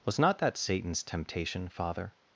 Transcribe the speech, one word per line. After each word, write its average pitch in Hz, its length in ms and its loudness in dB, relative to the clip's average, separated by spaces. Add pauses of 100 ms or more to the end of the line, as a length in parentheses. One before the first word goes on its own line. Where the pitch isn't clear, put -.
Was - 140 2
not 180 220 4
that - 180 2
Satan's 87 460 0
temptation, 87 640 -4
Father? 87 460 -4 (220)